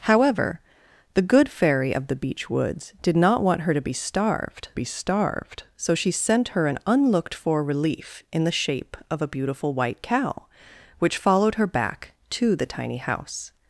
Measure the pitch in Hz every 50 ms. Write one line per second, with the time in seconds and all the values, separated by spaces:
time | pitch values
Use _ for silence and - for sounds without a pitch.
0 | - - 220 220 262 285 233 - - - - - _ _ _ _ _ _ _ _
1 | _ _ _ 190 185 185 247 269 294 - - - 185 160 139 135 131 135 - 135
2 | 135 - 135 131 - 131 - - - - - 131 127 92 - - - - _ _
3 | - 180 160 170 170 190 233 - 202 185 170 - 156 175 151 147 139 139 127 -
4 | - - - 190 208 220 175 - - - _ - - - _ - 127 - - -
5 | - - 185 208 202 - - - - _ - - - _ _ - - - 170 170
6 | - 190 170 - - - 220 240 247 - - 185 160 147 139 - _ 190 233 269
7 | 285 262 208 170 - - - - - 165 160 151 147 143 143 143 151 160 - -
8 | - - - - _ _ - 165 160 170 - - - - 139 123 - _ - -
9 | - _ 165 151 156 143 - 135 135 135 139 - - 147 139 127 123 120 - _
10 | - - 240 262 269 175 - - - _ _ _ - - - - - - _ -
11 | 170 175 - - - 202 190 190 208 220 214 220 214 185 - 123 110 - - -
12 | - - _ _ _ _ - - 247 233 190 - 131 - - - 120 120 120 123
13 | - - 117 - - - - - - - _ _ _